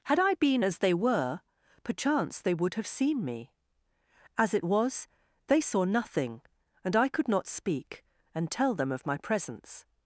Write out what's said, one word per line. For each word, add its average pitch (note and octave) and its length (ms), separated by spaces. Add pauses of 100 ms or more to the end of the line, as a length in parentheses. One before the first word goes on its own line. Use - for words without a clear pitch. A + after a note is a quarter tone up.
Had D4+ 140
I F#4+ 160
been C4 300
as F#3+ 140
they F#3 160
were F3 480 (420)
perchance B3+ 580
they F3+ 120
would F3 200
have A3 120
seen C4+ 380
me, A#2+ 280 (840)
as A3 180
it G3+ 100
was G#3+ 440 (400)
they D4+ 120
saw G3 240
nothing D#3+ 580 (420)
and F#3 120
I A#3+ 120
could - 200
not G3+ 200
speak - 580 (300)
and E3 160
tell B3+ 240
them C3+ 180
of C3 140
my C#3+ 100
presence. - 720 (180)